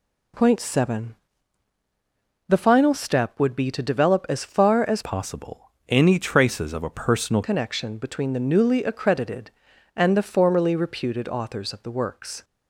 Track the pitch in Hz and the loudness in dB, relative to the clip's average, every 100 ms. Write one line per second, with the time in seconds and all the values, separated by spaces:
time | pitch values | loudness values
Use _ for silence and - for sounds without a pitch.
0 | _ _ _ - 233 226 - 143 123 110 | _ _ _ 2 4 4 0 -2 0 -2
1 | 117 - _ _ _ _ _ _ _ _ | -6 -14 _ _ _ _ _ _ _ _
2 | _ _ _ _ - 185 226 247 294 277 | _ _ _ _ -2 2 6 6 4 0
3 | - 143 113 - 139 123 131 139 123 127 | 0 0 0 0 -2 0 -4 -4 -4 2
4 | 160 190 - 139 - - 202 226 233 - | 2 2 0 -6 -4 2 4 4 0 -4
5 | - 95 - - - - _ _ _ 123 | -4 -6 -6 -12 -12 -16 _ _ _ 4
6 | 165 185 - 143 127 - 76 80 80 - | 4 2 2 2 2 0 -6 -4 -6 -4
7 | - 117 - 110 95 190 113 - 113 107 | 0 0 2 -2 0 -4 -4 -8 -8 -10
8 | 135 - 135 127 127 170 233 254 226 - | -10 -6 -4 -2 0 2 2 0 -2 -2
9 | 214 170 117 107 110 _ _ _ _ - | -2 -2 -4 -10 -14 _ _ _ _ 0
10 | 180 196 202 - 180 175 170 170 170 - | 2 2 0 2 4 4 0 0 -4 -4
11 | 123 117 117 123 113 107 98 101 120 120 | -6 -4 -6 -6 -6 -8 -10 -10 -10 -6
12 | 113 - - - _ _ | -6 -6 -14 -14 _ _